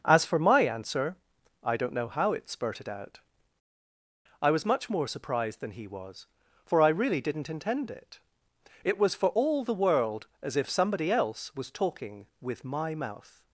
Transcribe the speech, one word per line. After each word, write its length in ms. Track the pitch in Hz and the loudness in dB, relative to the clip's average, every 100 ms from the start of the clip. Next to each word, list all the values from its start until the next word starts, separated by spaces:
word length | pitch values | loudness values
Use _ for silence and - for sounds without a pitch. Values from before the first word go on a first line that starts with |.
As 220 | - 165 | 8 6
for 140 | - 160 | 6 2
my 220 | 170 277 | 6 6
answer, 540 | 147 113 110 135 143 185 _ _ _ _ | 4 -2 -4 -2 -2 -6 _ _ _ _
I 140 | - 117 | -4 -2
don't 160 | 127 | -2
know 140 | 127 117 | -2 -4
how 260 | 143 196 | -2 0
it 160 | 180 - | -2 -6
spurted 400 | - 117 104 - | -6 -6 -6 -10
out. 300 | 101 101 - _ _ _ _ _ _ _ _ _ _ _ _ | -10 -12 -18 _ _ _ _ _ _ _ _ _ _ _ _
I 80 | 147 | 0
was 160 | 156 | 2
much 240 | 208 247 - | 0 -2 -2
more 180 | 190 | -4
surprised 540 | 135 - - 120 110 - | -4 -8 -4 -2 -2 -6
than 120 | 110 | -10
he 160 | 101 104 | -10 -10
was, 400 | 95 92 - - _ _ _ | -10 -12 -16 -20 _ _ _
for 160 | _ 165 | _ 6
I 80 | 156 | 6
really 300 | 160 254 160 | 4 0 0
didn't 300 | 151 151 143 | -2 -4 -6
intend 420 | 160 202 262 269 | -6 -4 -4 -4
it. 280 | - _ - _ _ _ _ - - | -10 _ -20 _ _ _ _ -20 -4
It 120 | 180 196 | -2 2
was 160 | 196 | 2
for 140 | - 185 | 4 2
all 360 | 220 294 294 | 2 2 0
the 80 | 247 | 0
world 540 | 196 190 147 113 107 - _ | 0 4 4 2 -4 -10 _
as 140 | 147 | -2
if 140 | 131 135 | -2 0
somebody 420 | - 190 196 160 | 2 2 2 0
else 400 | 240 110 - - | 2 0 -4 -10
was 140 | 139 127 | -10 -10
talking 580 | - - - 101 101 104 _ | -2 -2 -2 -12 -12 -20 _
with 240 | 127 113 | -8 -6
my 320 | 127 143 160 | -6 -6 -4
mouth. 440 | 156 120 104 - _ _ | -4 -6 -8 -18 _ _